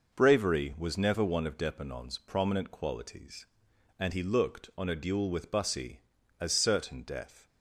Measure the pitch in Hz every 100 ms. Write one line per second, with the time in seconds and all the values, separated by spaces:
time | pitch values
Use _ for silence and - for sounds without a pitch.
0 | _ - 135 139 98 78 71 73 85 80
1 | 101 104 101 85 80 71 78 - 71 62
2 | 64 - - 98 95 98 87 - 78 58
3 | - - 76 - - _ _ _ _ -
4 | 92 90 90 120 85 - - - 92 80
5 | 85 98 98 85 - 107 98 - 62 60
6 | _ _ _ _ 85 - - 101 - 64
7 | 62 65 62 - _ _